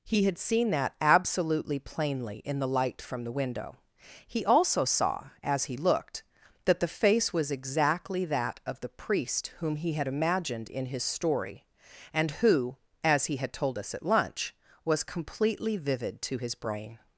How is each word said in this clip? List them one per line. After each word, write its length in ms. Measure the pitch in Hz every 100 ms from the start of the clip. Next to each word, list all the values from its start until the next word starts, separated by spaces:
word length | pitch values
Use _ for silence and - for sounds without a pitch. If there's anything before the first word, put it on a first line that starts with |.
He 200 | - 214
had 140 | 196 175
seen 340 | - 226 233
that 240 | 151 131 _
absolutely 800 | 151 175 180 - 160 156 - 139
plainly 580 | - - 147 135 113 107
in 200 | - 139
the 80 | 135
light 340 | 131 131 -
from 220 | - 123
the 80 | 120
window. 440 | 131 127 117 69 - _ _ - - -
He 180 | 233
also 380 | 202 262 359 -
saw, 460 | 135 - 90 52 135 -
as 220 | 160 139
he 120 | - 123
looked, 460 | 175 139 - - _ _ - _
that 140 | - 180
the 80 | 165
face 460 | - 208 226 -
was 180 | 170 143
exactly 760 | 135 131 143 147 175 - 185
that 340 | 170 139 120 -
of 160 | - 123
the 80 | 123
priest 580 | - - 202 123 - - -
whom 160 | 160
he 180 | 151 170
had 140 | 156 135
imagined 600 | 139 160 185 170 113 110
in 180 | 131 127
his 160 | 127
story, 640 | - - 165 131 110 113 _ _ - - -
and 180 | 156 160
who, 460 | 147 233 156 123 135 _ _
as 220 | 160 147
he 120 | - 135
had 160 | 135
told 240 | - 139 117
us 180 | 98
at 100 | -
lunch, 500 | 160 214 98 - - _ _ _
was 180 | - 156
completely 760 | - 175 151 - 220 - 220 208
vivid 440 | 139 127 113 107
to 160 | - 127
his 180 | 120
brain. 440 | - 117 107 110 113 _